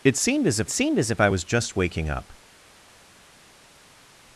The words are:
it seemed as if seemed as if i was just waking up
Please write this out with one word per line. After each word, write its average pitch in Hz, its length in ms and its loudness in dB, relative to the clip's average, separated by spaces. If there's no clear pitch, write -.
it 135 140 4
seemed 269 300 0
as 113 120 0
if - 120 -4
seemed 277 280 0
as 117 120 0
if 113 120 0
i 104 80 6
was 98 160 0
just - 320 -2
waking 85 340 -2
up 65 240 -8